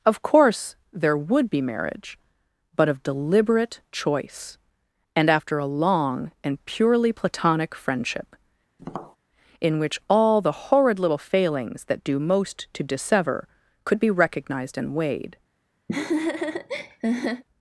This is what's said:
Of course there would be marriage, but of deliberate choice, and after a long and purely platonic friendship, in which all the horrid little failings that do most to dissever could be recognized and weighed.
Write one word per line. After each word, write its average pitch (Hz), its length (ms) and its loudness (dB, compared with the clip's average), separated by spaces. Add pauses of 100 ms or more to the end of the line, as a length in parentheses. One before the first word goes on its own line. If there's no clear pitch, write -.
Of 220 160 4
course - 540 4 (160)
there 151 260 0
would 208 320 0
be 143 120 -2
marriage, 107 560 -6 (580)
but 156 140 4
of 139 140 -4
deliberate 214 800 0 (100)
choice, - 680 -6 (580)
and 156 140 4
after 156 300 2
a 143 80 -4
long 147 640 0 (120)
and 143 220 -6
purely 233 480 0
platonic 160 640 -2
friendship, - 640 -6 (1200)
in 156 180 0
which 151 220 -4 (100)
all 214 320 4
the 160 320 0
horrid 262 240 4
little 170 200 2
failings 156 680 -2
that - 180 -4
do 139 160 -2
most 185 560 -2
to 156 100 -6
dissever 143 640 -2 (360)
could 208 160 0
be 226 100 2
recognized 143 680 -2
and 139 200 -6
weighed. 147 420 -4 (2250)